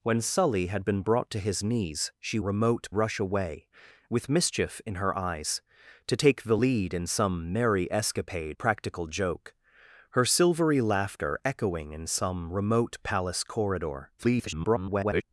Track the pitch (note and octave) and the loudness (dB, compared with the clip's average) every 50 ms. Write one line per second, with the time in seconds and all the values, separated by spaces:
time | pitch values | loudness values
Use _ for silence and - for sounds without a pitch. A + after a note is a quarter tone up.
0 | _ A#2 A2+ A#2 A2 - - G3 F#3 D3+ A2 F#2+ F2+ F2 G#2 G2 F#2+ A2 G2+ G2 | _ 2 0 2 0 0 2 2 2 4 4 2 0 0 -2 -2 0 0 0 0
1 | F2+ G#2+ A2+ B2 - _ - G#2+ F#2 G#2+ F#2 - G2+ G#2 A#2+ A#2+ G2 D#2+ D2 - | 2 2 2 2 2 _ -6 -4 -2 -2 -2 0 -2 0 0 0 -2 -2 -4 -6
2 | - - _ _ - - - A2 F2+ G2 G2+ G#2 A2+ A#2 A#2+ - - - - G2+ | -6 -6 _ _ -8 -4 -2 -2 0 0 0 2 2 2 2 0 -4 -4 0 0
3 | A2 A2 - - G#2 F#2 G2 G2 F#2+ E2 D2+ - _ _ _ - - - - _ | 0 0 0 -2 -2 0 0 -2 -2 -2 -6 -10 _ _ _ -20 -20 -20 -20 _
4 | _ _ A2+ A#2 - - C#3 F3 E3+ - - - F2+ D2+ - - - A2+ F2+ F2+ | _ _ -2 -2 0 2 2 2 2 0 0 0 -2 -2 -4 -12 -10 -8 -6 -2
5 | G2 F#2+ - F#2+ F#2 F2+ E2+ D2+ D#2 - - - _ _ _ - - - - - | -2 0 0 0 -2 -4 -4 -4 -4 -6 -6 -6 _ _ _ -20 -20 -20 -20 -14
6 | _ - B2 - - C#3+ C3 - - G#2+ A2+ G#2+ B2 C3 C3 G#2+ F#2 E2+ F2 F2 | _ -2 0 6 6 6 6 4 0 0 2 4 4 2 2 2 0 0 -2 -4
7 | F2 E2+ - - A2 G2 F2+ F2 E2 E2+ F2+ A2+ B2 A#2 G#2 F#2+ F2 - F#2 G#2+ | -4 -2 0 0 2 2 0 -2 -2 -2 -2 0 2 2 2 2 0 0 0 -2
8 | G#2+ - - G#2 F#2 - F#2+ E2+ D#2 D#2 D2 _ - A#2 G#2 - - G2 - F2+ | -2 -2 -4 -4 -6 -4 -6 -6 -6 -6 -8 _ 0 0 0 0 -4 -8 -6 -6
9 | E2+ D#2 D#2 F#2+ G2 F2+ D#2 - _ - _ _ _ _ _ - - - - - | -8 -6 -2 -2 -2 -2 -2 -4 _ -20 _ _ _ _ _ -20 -20 -20 -20 -20
10 | - _ - B2+ B2 - - - F3 F3 E3+ D#3 E3 D#3 D3 C3+ A#2 G#2+ G#2 G2 | -20 _ 0 2 2 4 4 4 4 4 4 4 2 2 4 4 4 2 2 2
11 | G2+ G2 - - E2+ C#2+ D2 - _ C3+ C3+ - A#2+ G2 E2+ E2 D2+ D2+ D2+ D#2 | 0 -2 -4 -4 -4 -2 -2 -2 _ -6 -2 0 -2 -2 -2 -2 -6 -8 -10 -8
12 | D#2+ D#2+ - - G#2+ F#2 F#2 F2+ E2+ E2 F2 G2+ G2 G#2 A2+ A#2 A#2+ - - - | -6 -4 -2 -2 0 -2 -2 -2 -4 -4 -2 -2 0 2 2 2 2 0 -6 -10
13 | _ - A2 F#2+ F2+ F2+ E2+ - - - - A2+ G#2+ G2 F#2+ E2+ E2 D#2 C#2 C#2 | _ -2 -2 0 0 -2 -2 -4 -6 -4 -2 -2 0 0 0 -2 -2 -4 -6 -8
14 | C#2+ - _ _ - A#2+ B2 A#2+ - G2+ F2 D#2 E2 G#2 A2 G#2+ F#2 F#2+ F#2+ G2+ | -12 -16 _ _ 0 2 2 2 0 -4 -6 -2 2 2 2 2 2 -2 -2 0
15 | G2 G#2 G2+ F2+ - _ | 0 2 0 0 -2 _